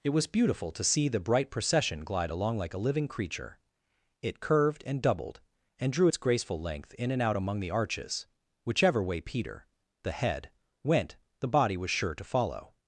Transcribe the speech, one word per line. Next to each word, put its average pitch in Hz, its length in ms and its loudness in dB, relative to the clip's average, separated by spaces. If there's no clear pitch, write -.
It 143 60 0
was 151 180 2
beautiful 160 440 2
to - 120 -6
see 147 240 2
the 113 120 2
bright 117 320 2
procession 123 520 0
glide 87 280 -2
along 104 260 0
like 87 160 -4
a 90 60 -6
living 139 280 0
creature. - 520 -6
It 104 180 -4
curved 151 460 2
and 139 160 -4
doubled, - 400 -2
and 131 140 -2
drew 175 140 6
its 165 120 6
graceful 117 440 0
length 80 340 -6
in 123 160 -2
and 127 120 0
out 110 140 2
among 98 240 -2
the 87 100 -2
arches - 560 -4
whichever 123 340 4
way 90 160 -2
Peter, 80 460 -6
the 95 80 -2
head, 82 400 -2
went, 135 340 0
the 135 60 -2
body 117 280 4
was 90 140 -4
sure 87 240 -2
to 76 100 -10
follow. 98 500 -4